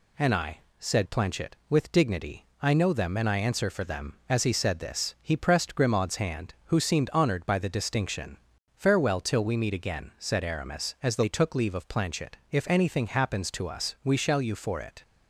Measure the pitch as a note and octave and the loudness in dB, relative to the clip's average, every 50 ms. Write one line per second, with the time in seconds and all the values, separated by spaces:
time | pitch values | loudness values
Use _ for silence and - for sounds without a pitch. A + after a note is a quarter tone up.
0 | _ _ _ - D3 C3+ G#2+ F2 D#2+ D2+ - - _ _ _ _ - - - A#2 | _ _ _ 0 2 2 2 2 0 -4 -8 -12 _ _ _ _ -6 0 2 2
1 | G2 - - B2+ G#2 F#2+ - - D#2 - - _ _ _ D3 D3+ - - - F3 | 2 2 0 0 0 0 -2 -6 -8 -10 -12 _ _ _ 2 2 2 4 4 4
2 | D#3 A#2 F#2+ E2 - C#2+ - - _ _ _ _ - C#3+ D3 D#3 F3 F#3+ E3+ A2+ | 4 4 0 -4 -4 -8 -12 -14 _ _ _ _ 2 4 4 6 4 4 2 2
3 | F#2 E2+ F#2 G#2+ A2+ G#2+ G2+ G2 G2+ A#2+ A#2 - - G2 - - F#2 E2 D#2+ C#2+ | 0 0 0 0 0 2 2 2 0 0 0 0 -2 -4 -2 -4 -6 -4 -6 -6
4 | C#2+ C#2+ - _ _ - B2+ A#2+ - C3 A2 - - A2 F2+ E2 D#2 - - - | -6 -10 -12 _ _ 0 0 2 2 2 0 2 0 0 0 -2 -6 -8 -6 -6
5 | - - - _ _ - D#3+ - - - F3 E3+ - - - - C#3 B2 A2+ F#2+ | -6 -6 -8 _ _ -2 -2 0 4 4 4 4 2 -2 0 2 2 4 4 2
6 | F#2+ F2+ - - A2 F2 D#2+ D#2 E2 - - _ _ - E3+ D#3+ - - E3+ D#3 | 2 0 -2 -4 -4 -4 -4 -8 -10 -14 -16 _ _ 0 0 2 2 2 2 2
7 | C3 - - D#3+ D#3+ B2 F#2+ F2 - - G2+ F#2+ F#2 G2 - G#2+ - - - A2+ | 2 2 2 2 2 2 0 -2 0 0 0 0 0 -2 -4 -4 -4 -2 -2 -2
8 | G2 F#2 - - D2+ D2+ C#2+ - _ _ _ _ _ _ _ _ - F#3+ G#3 F#3+ | -2 -2 -6 -8 -8 -12 -14 -20 _ _ _ _ _ _ _ _ 2 4 4 6
9 | C#3+ A2 F#2+ F#2 - - - A#2 G#2 A2 A#2 A#2 A2+ G#2+ F#2+ F2+ - G2 E2+ D2 | 4 2 0 0 0 0 0 2 2 2 0 0 0 0 -2 -2 -4 -4 -6 -6
10 | - - _ _ - - A2+ F#2+ E2+ E2+ E2 D2 C2 C2+ - - - - - _ | -8 -12 _ _ -4 -2 -2 -2 0 -2 -4 -4 -6 -8 -8 -6 -6 -8 -8 _
11 | - B2+ A2 - A2+ G#2+ - - E3 - - C3+ A#2 G#2 F2+ F#2 - _ - A#2+ | -4 -2 0 0 0 0 2 0 0 0 2 -2 -2 0 -2 -4 -8 _ -4 -4
12 | G2 F2 D#2+ - E2+ - - - _ _ - C#3+ - - F3 F3+ F#3 E3 - D3 | -2 -2 -6 -8 -10 -12 -14 -20 _ _ -2 -2 0 2 2 2 2 2 0 -2
13 | A#2+ G2+ - C3 C3 - - G2 F2+ - - - F#2+ E2 E2 - - - - _ | -4 0 0 0 0 0 -2 -4 -4 -6 -6 -6 -8 -8 -6 -6 -8 -8 -8 _
14 | _ C3 C#3 C3+ - - D3 C#3+ C3 A2 G#2 - - - F#2 D2+ A1+ - _ - | _ 0 0 2 2 0 0 0 0 -2 -4 -4 -4 -6 -4 -4 -6 -10 _ -20
15 | - _ _ _ _ | -20 _ _ _ _